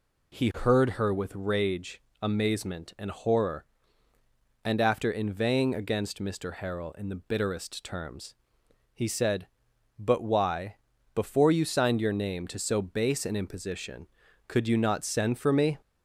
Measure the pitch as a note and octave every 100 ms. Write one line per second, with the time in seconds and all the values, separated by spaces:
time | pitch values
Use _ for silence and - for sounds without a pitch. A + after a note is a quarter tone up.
0 | _ _ _ - A#2 - B2 B2+ C3 A2
1 | G#2+ F#2+ F#2+ G2+ G2 G#2 G2+ F#2 F#2 -
2 | _ _ G#2+ G#2 G#2+ G#2+ F#2+ E2+ D#2+ -
3 | G2 - A2+ A2+ G2 D2+ - _ _ _
4 | _ _ _ _ _ _ A2+ A2 A2+ A2
5 | A#2 G#2+ G#2+ F#2+ A2+ C3 C3 G#2 G2+ G#2+
6 | G2+ - G2 - F2+ - F#2 F2 E2 -
7 | G2+ F#2 _ G#2+ G2+ F2 - - - F2+
8 | D#2 A#1+ - _ _ _ _ _ _ _
9 | A2+ - A2 G2 - _ _ _ _ -
10 | G#2+ B2 G#2+ G#2+ F#2+ F2 G2 - _ _
11 | _ - - C3+ D3+ E3 D3+ - B2 A#2
12 | A2 G2+ G2+ F2+ F2 G2 - A2 F#2 A2
13 | A#2 C#3 - G#2 F#2+ F#2+ F#2+ F2+ - A#1+
14 | - _ _ _ - A#2+ A2+ A2+ A2+ G#2
15 | - - G#2+ B2 D3 C#3 D3+ D3+ _ _